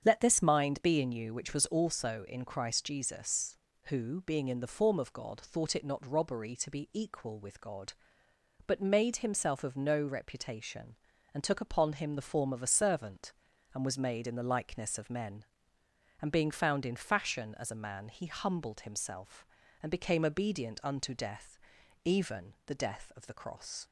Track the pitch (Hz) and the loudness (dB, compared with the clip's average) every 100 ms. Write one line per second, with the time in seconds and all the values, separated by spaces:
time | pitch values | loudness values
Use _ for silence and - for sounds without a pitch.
0 | 220 214 240 - 170 147 143 143 175 160 | 6 6 4 6 6 6 4 2 4 4
1 | 127 117 113 120 - 143 - 156 170 - | 2 -2 -4 -6 -4 0 2 2 2 0
2 | 117 110 95 123 127 - 117 - - 143 | -4 -4 -8 -8 -6 -4 -2 -2 -2 -4
3 | 127 - - - - - _ _ - 139 | -4 -6 -4 -4 -4 -10 _ _ -4 -2
4 | 113 170 185 156 131 123 123 - 214 185 | -2 -6 -2 -2 0 -2 -4 2 2 4
5 | 123 - 113 107 - 170 156 - 143 139 | -2 -8 -10 -12 -6 -4 -2 -2 -2 -6
6 | 135 151 165 120 110 123 - 143 147 208 | 0 0 0 -4 -6 -8 -6 -6 -6 -6
7 | 214 - 110 107 101 - 107 98 98 - | -6 -8 -10 -8 -12 -12 -10 -10 -10 -16
8 | _ _ _ _ _ _ - 196 196 208 | _ _ _ _ _ _ -2 0 4 4
9 | 233 233 233 202 160 139 139 135 139 151 | 4 0 -2 0 0 -2 -4 -2 2 2
10 | 147 131 - 131 - 110 - - 113 113 | 0 -4 -8 -10 -8 -8 -10 -12 -14 -20
11 | _ _ _ 143 - 196 214 - 156 143 | _ _ _ -4 0 0 2 4 4 2
12 | 151 147 - 156 135 127 123 - 208 165 | -2 -4 0 2 2 0 2 4 4 2
13 | 107 95 - _ _ _ _ 135 135 135 | -2 -12 -18 _ _ _ _ -2 -2 0
14 | 131 117 120 120 123 123 - - 107 - | 0 -2 -4 -2 0 0 -2 -8 -6 -6
15 | 107 120 110 104 - _ _ _ _ _ | -6 -6 -6 -10 -16 _ _ _ _ _
16 | _ _ 151 165 156 - 160 143 127 123 | _ _ 2 2 2 2 0 2 -2 -6
17 | - 208 - - 107 107 113 110 107 98 | 0 0 2 -6 -8 -10 -10 -8 -8 -8
18 | 107 - 175 - 202 180 117 107 - 104 | -12 -10 -10 -4 -2 -2 -4 -10 6 6
19 | - 92 101 - - _ - _ 156 175 | 6 -6 -10 -18 -20 _ -20 _ 0 0
20 | - 170 160 151 208 180 113 110 143 139 | 6 8 8 6 2 2 -4 -2 -2 -2
21 | - 123 110 101 - - - - _ _ | -2 -2 -4 -6 -14 -20 -20 -20 _ _
22 | 170 196 180 104 92 - - 139 113 95 | 2 4 2 -6 -10 -18 -10 -4 -4 -4
23 | - - - - - - - - - | -14 -18 -16 -12 -12 -12 -12 -12 -10